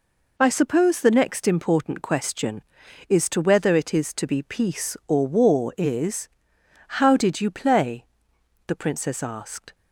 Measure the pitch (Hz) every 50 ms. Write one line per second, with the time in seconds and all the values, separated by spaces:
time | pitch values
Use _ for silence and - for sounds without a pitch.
0 | _ _ _ _ _ _ _ _ 262 262 - - 294 - - 330 359 359 330 -
1 | - 233 220 254 262 - - - - 208 180 165 - - 165 156 - - - -
2 | - - 160 135 - - - - - 113 107 110 _ _ _ _ - - - -
3 | - _ 196 175 - - - 180 156 190 202 202 - 202 170 160 147 - - 160
4 | 151 - - - - 139 147 139 143 _ - - 233 190 143 - - - - -
5 | _ - 160 139 139 131 151 220 247 220 156 131 120 117 - - 180 151 120 117
6 | 147 196 220 - - _ _ _ _ _ _ _ _ _ _ _ - _ - -
7 | 277 269 269 254 233 196 - - 208 208 - - - 269 262 214 143 123 117 120
8 | _ _ _ _ _ _ _ _ _ _ _ _ _ - - _ - 156 139 -
9 | - 143 127 - 143 117 113 110 107 - - - _ - _ _ _ _